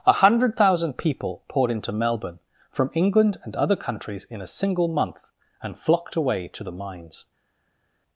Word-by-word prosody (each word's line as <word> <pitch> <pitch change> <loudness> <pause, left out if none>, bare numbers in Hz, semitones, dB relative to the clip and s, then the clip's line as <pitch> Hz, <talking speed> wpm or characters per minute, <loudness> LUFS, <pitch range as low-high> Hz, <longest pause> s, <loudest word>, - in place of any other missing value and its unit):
A - - +8
hundred 230 +4 +5
thousand 175 - +3
people 130 - -3
poured 130 -4 +1
into 110 -4 -3
Melbourne 110 -5 -2 0.3
from 130 0 0
England 200 +4 +4
and - - -10
other 200 - +3
countries 105 - -7
in 110 -4 -9
a 95 - -10
single 185 - +1
month, 160 -3 -3 0.3
and - - -8
flocked 170 +1 +1
away 130 - 0
to - - -11
the - - -8
mines. 90 -3 -9
140 Hz, 160 wpm, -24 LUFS, -, 0.3 s, A